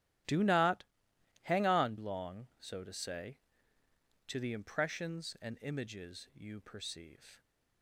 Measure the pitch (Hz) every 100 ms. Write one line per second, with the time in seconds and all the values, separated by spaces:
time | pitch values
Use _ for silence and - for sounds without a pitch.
0 | _ _ - 156 208 175 170 185 - _
1 | _ _ _ _ - 180 196 180 127 107
2 | 107 95 90 98 123 _ - 95 92 95
3 | - 87 98 131 _ _ _ _ _ _
4 | _ _ - 135 123 113 101 - 156 -
5 | 170 165 160 - 113 113 135 143 110 104
6 | 87 80 - - 104 107 - 104 - 82
7 | 82 - - - _ _ _ _